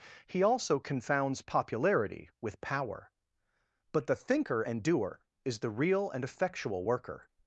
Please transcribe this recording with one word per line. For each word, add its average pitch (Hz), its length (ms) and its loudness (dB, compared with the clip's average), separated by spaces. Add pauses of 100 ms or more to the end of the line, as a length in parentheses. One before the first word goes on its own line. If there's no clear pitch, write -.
(240)
He 185 160 -2
also 202 380 4
confounds 139 640 -2
popularity 117 880 0 (100)
with 107 180 -6
power. - 520 -6 (800)
But 147 160 0
the 135 80 4
thinker 240 480 0
and 117 200 -2
doer 104 380 2 (240)
is 120 160 -4
the 120 100 -2
real 185 400 0
and - 140 -4
effectual 127 640 -2
worker. - 440 -2 (200)